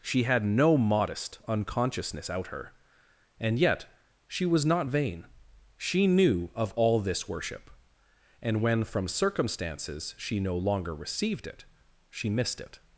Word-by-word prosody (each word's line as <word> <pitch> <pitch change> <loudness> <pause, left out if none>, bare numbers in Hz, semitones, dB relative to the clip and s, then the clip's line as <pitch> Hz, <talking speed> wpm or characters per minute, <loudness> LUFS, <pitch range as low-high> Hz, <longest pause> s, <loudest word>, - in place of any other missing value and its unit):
She 130 -2 +1
had 125 -2 +3
no 140 +10 +6
modest 105 -4 0
unconsciousness 115 +3 -2
out - - -4
her; - - -10 0.7
and 115 +1 0
yet - - +3 0.4
she 180 - -2
was 165 -4 +3
not 170 -1 +3
vain. 130 -11 -2 0.5
She 190 +2 +2
knew 180 - +5
of 110 -4 -2
all 115 0 +4
this 95 -4 -2
worship; - - -7 0.7
and 110 -2 0
when 115 -1 +3
from 95 -3 -3
circumstances 95 - -2
she 105 - -3
no 95 -2 -1
longer 90 -3 -1
received 205 - -3
it, - - -13 0.4
she 110 - -4
missed 110 +2 -1
it. - - -15
115 Hz, 145 wpm, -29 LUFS, 100-145 Hz, 0.7 s, no